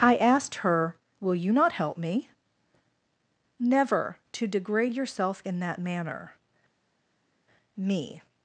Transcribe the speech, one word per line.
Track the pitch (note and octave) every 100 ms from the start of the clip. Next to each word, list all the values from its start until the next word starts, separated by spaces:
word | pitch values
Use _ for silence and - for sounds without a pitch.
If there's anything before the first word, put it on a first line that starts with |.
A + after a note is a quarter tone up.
"I | A#3+
asked | A#3+ A3+ C#4 -
her, | - F#3+ E3 E3 - _ _
'Will | F#3+
you | F3+ F3+
not | A#3+ E4
help | - D3+
me?' | - E3 G#3 - _ _ _ _ _ _ _ _ _ _ _ _ _
"'Never, | A#3+ C4+ C4+ F#3 - - _
to | - A3+
degrade | G3 F#3 G#3+ B3
yourself | A#3 C4 - F#3 G3
in | G3 F3+
that | F3 E3
manner,' | F3+ F3 E3 - - - _ _ _ _ _ _ _ _ _ _ _ _ _ -
me. | F#3+ F#3+ C3+ E3 _ _